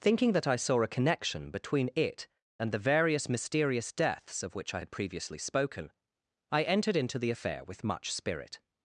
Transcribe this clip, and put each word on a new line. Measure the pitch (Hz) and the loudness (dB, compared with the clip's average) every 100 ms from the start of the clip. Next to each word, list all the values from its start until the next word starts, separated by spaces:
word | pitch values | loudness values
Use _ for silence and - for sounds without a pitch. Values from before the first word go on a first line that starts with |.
Thinking | 202 226 247 | 4 4 4
that | 180 143 | 4 2
I | |
saw | 123 - 123 | 0 4 2
a | 110 | 4
connection | - 131 175 - - 73 | 2 2 2 -2 -6 -8
between | 98 - 143 127 | -8 0 0 2
it | - 127 - - _ _ _ | 0 -2 -4 -16 _ _ _
and | 113 | -2
the | 107 | 0
various | 113 151 165 147 - | 4 4 4 2 0
mysterious | 120 - 156 147 120 - | -4 0 0 2 0 -2
deaths | - 151 - - - | -2 0 -2 -8 -8
of | 92 | -6
which | 98 - | -6 -6
I | 95 | -8
had | - | -8
previously | - 98 87 - - | -6 -4 -4 -8 -10
spoken, | - 135 139 - 78 _ _ _ _ _ _ | -4 -2 -2 -4 -12 _ _ _ _ _ _
I | 151 | 0
entered | 156 196 214 175 | 2 2 2 2
into | 127 123 | 0 0
the | 117 | -2
affair | 117 92 69 | -2 -4 -6
with | 65 92 | -8 -4
much | 110 87 - | -2 -2 -4
spirit. | - - 80 60 - _ _ | -6 -4 -4 -8 -18 _ _